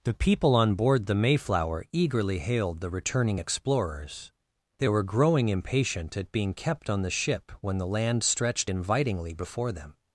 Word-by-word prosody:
The 120 -3 -1
people 165 - +4
on 115 -3 +5
board 120 +2 +3
the 105 - 0
Mayflower 100 - +1
eagerly 120 - 0
hailed 100 -7 -2
the 90 - -5
returning 100 +4 -1
explorers. 85 - -3 0.5
They - - +1
were 105 0 +3
growing 125 +5 +3
impatient 100 - -2
at 95 -2 -6
being 100 -5 -2
kept 160 -5 -4
on 100 -2 -1
the 90 - -3
ship 80 - -1
when 95 -1 -3
the 90 - -4
land 110 +3 0
stretched 120 -3 +2
invitingly 95 - -1
before 115 +9 -5
them. 75 -3 -14
105 Hz, 165 wpm, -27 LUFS, 90-120 Hz, 0.5 s, on